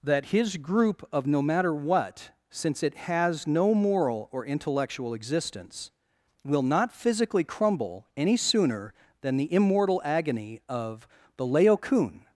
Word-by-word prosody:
that 140 0 +1
his 210 -2 +1
group 205 +8 0
of 140 -2 -2
no 145 0 +2
matter 165 +4 +1
what, 155 +5 -2 0.2
since 160 -1 -4
it 150 - -1
has 170 -3 -1
no 170 +8 +3
moral 190 - +1
or 130 -1 -7
intellectual 140 -4 -4
existence 135 +9 -6 0.5
will 140 0 0
not 165 - +2
physically 230 -5 0
crumble 170 - -2
any 180 +11 +3
sooner 125 - +1 0.3
than 135 -1 -1
the 145 +5 -2
immortal 195 -1 +3
agony 145 -8 -3
of 115 -2 -7 0.3
the 130 - -4
Laocoon! 200 - +3
155 Hz, 135 wpm, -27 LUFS, 135-195 Hz, 0.5 s, no